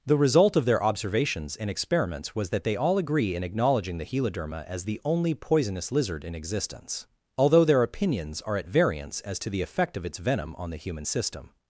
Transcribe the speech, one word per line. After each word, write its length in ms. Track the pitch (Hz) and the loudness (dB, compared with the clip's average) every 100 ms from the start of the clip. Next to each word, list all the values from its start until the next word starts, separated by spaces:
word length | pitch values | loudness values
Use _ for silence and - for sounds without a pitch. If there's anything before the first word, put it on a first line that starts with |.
The 140 | 131 147 | 2 4
result 380 | 143 143 202 | 6 8 6
of 100 | 180 | 4
their 160 | 120 113 | 4 4
observations 760 | 107 104 98 107 143 - 73 - | 4 0 0 0 0 -2 -6 -6
and 140 | 104 | -6
experiments 640 | 98 - 170 95 73 - | -4 0 0 0 -4 -6
was 180 | - 95 | -4 -2
that 120 | 104 | -2
they 140 | 113 101 | -2 0
all 200 | 151 196 | 0 0
agree 380 | 165 151 104 85 | 0 0 2 0
in 80 | |
acknowledging 540 | 90 107 123 127 92 85 | -2 0 2 2 0 -6
the 80 | 78 | -4
Heloderma 580 | 131 120 87 78 78 - | -2 -2 -2 -6 -8 -6
as 200 | 92 | -6
the 180 | 95 107 | -6 -6
only 300 | 143 170 170 | -2 0 0
poisonous 580 | 156 - 160 107 92 - | -4 0 2 2 -4 -2
lizard 320 | 139 107 78 | -2 -2 -6
in 120 | 82 82 | -8 -8
existence, 720 | 80 110 - 60 - - - _ _ - | -6 -4 -6 -10 -12 -12 -12 _ _ 0
although 300 | 143 165 156 | 6 6 6
their 160 | 135 | 4
opinions 600 | 117 - 196 113 76 78 | 4 0 0 0 -4 -8
are 160 | - 101 | -4 -4
at 100 | 85 | 0
variance 540 | 110 160 78 71 - | 2 2 0 -8 -10
as 180 | 101 95 | -8 -6
to 100 | 113 | -4
the 140 | 95 | -4
effect 340 | 87 - 180 - | -2 -2 -2 -2
of 80 | 87 | -8
its 140 | - | -4
venom 340 | 92 127 76 82 | -4 -2 -4 -8
on 140 | 87 | -8
the 80 | 80 | -8
human 300 | 90 80 76 | -8 -6 -4
system. 460 | - - 78 - _ | -4 -4 -8 -16 _